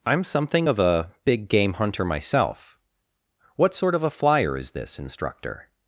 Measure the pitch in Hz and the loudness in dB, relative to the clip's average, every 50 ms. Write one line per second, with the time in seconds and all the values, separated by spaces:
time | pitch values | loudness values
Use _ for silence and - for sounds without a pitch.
0 | _ - 131 170 190 - - 143 147 147 - 170 165 160 123 101 95 90 87 82 | _ 0 0 0 0 -2 -2 -2 -2 0 0 2 2 2 2 4 4 4 4 2
1 | 82 87 _ _ _ - 123 117 104 98 - 104 101 98 90 - 110 104 98 - | 0 -4 _ _ _ 0 0 0 0 2 2 2 2 2 0 0 -2 -2 -2 -2
2 | 95 90 78 76 - - - 135 98 58 - - - - _ _ _ _ _ _ | -2 -2 -2 -2 -2 0 0 0 0 0 -4 -10 -18 -20 _ _ _ _ _ _
3 | _ _ _ _ _ _ _ _ _ _ _ - 165 190 - - 190 185 175 165 | _ _ _ _ _ _ _ _ _ _ _ 0 0 2 2 0 0 0 0 0
4 | 156 151 - - 143 147 151 147 104 76 67 67 69 - _ 71 55 - - - | -2 -2 -2 0 2 2 4 4 2 0 -2 -4 -6 -8 _ -8 -6 -6 -6 -8
5 | 71 67 - - - 67 - _ - 60 52 - - _ _ _ _ | -8 -12 -8 -8 -8 -8 -8 _ -10 -10 -10 -10 -16 _ _ _ _